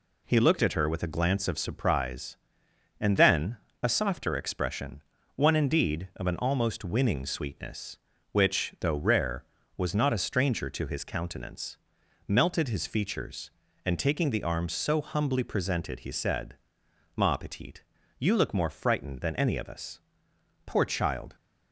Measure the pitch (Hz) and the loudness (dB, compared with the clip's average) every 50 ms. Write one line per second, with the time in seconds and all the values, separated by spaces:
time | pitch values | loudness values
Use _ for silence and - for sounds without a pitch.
0 | _ _ _ _ _ - 123 117 110 151 185 - - 92 - 85 78 78 80 78 | _ _ _ _ _ 2 4 6 6 6 4 4 2 2 2 2 2 2 0 -2
1 | - 80 78 82 85 87 95 95 - - 82 - - - 78 - - 92 80 71 | -2 -4 0 2 2 2 2 2 0 -4 -4 -4 -6 -6 -8 -2 2 2 2 2
2 | 65 64 64 62 - - - _ _ _ _ _ _ _ _ _ _ _ _ _ | 0 -2 -6 -10 -12 -14 -16 _ _ _ _ _ _ _ _ _ _ _ _ _
3 | - 104 101 95 165 147 92 76 78 98 123 - _ _ _ _ - 123 - - | 0 2 6 6 6 6 6 4 2 -2 -4 -6 _ _ _ _ -2 0 0 0
4 | 214 202 180 - - 90 73 69 - - - - 71 64 - - 71 67 69 73 | 0 0 -2 -2 -2 -2 -2 -2 -4 -6 -4 -4 -4 -4 -4 -6 -8 -8 -10 -14
5 | _ _ _ _ _ _ _ - 139 156 160 156 147 131 151 165 117 76 76 82 | _ _ _ _ _ _ _ 2 4 4 4 4 2 2 2 2 2 2 0 -2
6 | 92 - _ - 95 90 87 - 120 131 143 131 117 117 - - - 87 87 123 | -4 -10 _ -2 0 0 0 0 0 0 0 2 0 0 -2 -4 -6 -2 0 2
7 | 135 120 78 67 67 - - - 78 71 65 _ - 53 - - - - - _ | 2 2 0 -2 -4 -6 -4 -4 -4 -6 -6 _ -12 -12 -10 -12 -14 -14 -16 _
8 | _ _ _ _ _ _ - 104 98 95 - - - - - _ - 85 76 73 | _ _ _ _ _ _ 2 4 4 4 2 -2 -4 -6 -6 _ 0 0 0 2
9 | 73 101 120 98 71 62 62 62 - _ _ _ _ _ _ - 92 87 - 104 | 2 2 2 2 2 -2 -4 -8 -10 _ _ _ _ _ _ -2 -2 0 2 2
10 | 127 143 123 98 - - - 131 135 143 120 - - 67 - - 80 69 73 71 | 2 2 2 0 -4 -2 0 0 2 2 0 -2 -4 -6 -4 -4 -4 -2 -2 -6
11 | - - - 87 85 85 - 65 58 53 57 - - - - _ _ _ _ _ | -6 -6 -4 -4 -4 -4 -6 -8 -10 -10 -10 -12 -12 -12 -14 _ _ _ _ _
12 | _ _ _ _ _ - 101 101 147 175 - 170 156 127 113 87 - - - 110 | _ _ _ _ _ 2 4 4 4 4 2 0 0 0 0 -2 -4 -2 -2 -2
13 | 104 - - - 58 55 - - - - _ _ _ _ _ _ _ 92 90 - | -2 0 -4 -6 -6 -8 -10 -14 -14 -16 _ _ _ _ _ _ _ 0 0 2
14 | - 139 - - 170 151 110 107 - 85 85 82 85 85 - - - - 156 156 | 2 0 0 2 0 0 0 0 0 0 0 0 0 -2 -4 -4 -2 0 0 0
15 | - - - 151 151 135 131 131 123 - - 104 82 95 90 85 - - 65 58 | -2 -2 -2 -2 0 0 0 0 -2 -2 -2 -2 0 0 -2 -2 -2 -4 -8 -8
16 | - 67 - - - 101 73 58 57 55 - _ _ _ _ _ _ _ _ _ | -8 -8 -8 -4 -2 -2 -2 -2 -4 -8 -14 _ _ _ _ _ _ _ _ _
17 | _ _ _ - 101 87 73 - - - - - 65 64 - - _ _ _ _ | _ _ _ 0 2 2 2 0 -4 -10 -10 -10 -12 -14 -14 -18 _ _ _ _
18 | _ _ _ _ 120 165 233 220 156 - - 95 85 78 - - - 123 117 - | _ _ _ _ 0 2 4 4 2 2 2 0 0 0 -2 -2 0 0 0 0
19 | - 71 67 65 - 82 76 - 139 127 80 62 53 - - - - - - - | -2 -8 -6 -2 -4 -2 0 2 2 2 2 0 -4 -8 -10 -12 -12 -14 -14 -16
20 | _ _ _ _ _ _ _ _ _ _ _ _ _ - - 214 151 - - - | _ _ _ _ _ _ _ _ _ _ _ _ _ 0 2 2 2 2 2 0
21 | 104 76 67 58 53 - - _ _ _ _ _ _ _ | 2 0 0 -2 -6 -10 -16 _ _ _ _ _ _ _